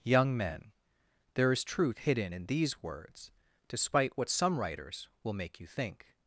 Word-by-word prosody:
Young 130 +2 +6
men, 100 -1 -4 0.6
there 130 0 +6
is 130 - +2
truth 155 - 0
hidden 115 - +1
in 90 0 -9
these 145 - 0
words, - - -11 0.4
despite 135 -3 +3
what 125 -3 -3
some 180 -2 +3
writers - - -6
will 110 - -3
make 90 -4 -7
you - - -14
think. - - -7
130 Hz, 165 wpm, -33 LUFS, 105-140 Hz, 0.6 s, Young